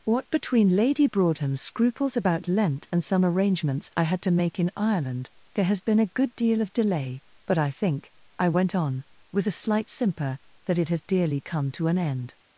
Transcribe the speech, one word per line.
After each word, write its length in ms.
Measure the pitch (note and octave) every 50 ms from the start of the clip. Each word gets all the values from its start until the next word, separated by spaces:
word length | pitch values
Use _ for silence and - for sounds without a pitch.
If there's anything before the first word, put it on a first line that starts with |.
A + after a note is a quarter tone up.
| _
What 260 | A3 A3 B3+ - _
between 440 | - D4+ - - B3+ A#3 G#3 F#3+ F3+
Lady 300 | F#3+ A3+ C4 D4 -
Broadhem's 580 | D4 B3 - G3+ F#3 E3+ D#3 - D3 C3+ C#3 C3+
scruples 540 | - - _ - A3+ A#3+ - - C#4 C4+ -
about 320 | A#3 E3+ F#3 E3+ - -
Lent 400 | F3 F3+ G#3+ G#3+ E3+ C3+ C#3 - -
and 100 | - F3
some 220 | E3+ - G3 F#3 F#3
arrangements 640 | F3+ E3+ F#3 G3 G3+ F#3+ E3 - C#3+ C3 C#3 - - _
I 80 | F3 E3
had 160 | D#3+ F3+ F#3
to 80 | - F#3+
make 280 | F3 F3 F3 E3+ - -
in 120 | F3 F3 _
Ireland, 520 | - G#3 A3 G#3+ F3+ C#3 C3 B2 B2 B2+ - _ - - - _
there 100 | - F#3+
has 160 | F3 G#3 F#3
been 180 | - - G#3+ A3
a 80 | A3+
good 260 | F#3 _ - C4+ B3+ _
deal 240 | - A#3 A3+ A3+ A3
of 120 | A3 F#3+
delay, 480 | _ A#3+ G#3+ G#3 F3+ D3+ C3 C3 B2+ C3+ _ - - - _
but 120 | - F#3 E3
I 100 | D3+ C#3+
think," 440 | C3+ - G#3+ F3+ C#3+ D3 - - _ - - - _ -
I 100 | F#3 F3
went 280 | D#3 F3+ F#3+ F3+ -
on, 260 | F#3 D#3+ C#3 C3 C3 - _ - - - _
with 120 | - G3+ F3+
a 40 | G#3+
slight 380 | - - - A3 G#3+ G#3+ A3 -
simper, 500 | - - B3 G3+ E3+ - D3 C3+ C3 - - - - - _
"that 120 | - F3+ E3+
it 100 | E3+ D3+
has 140 | E3+ D#3+
dearly 380 | - - F#3+ F#3 F3 D#3 C#3+ C#3
come 320 | _ - - D#3 C#3 C#3
to 160 | - - E3 E3
an 100 | E3+ F#3
end." 360 | F3 D3+ C3+ B2+ B2 B2 - _ _ _ _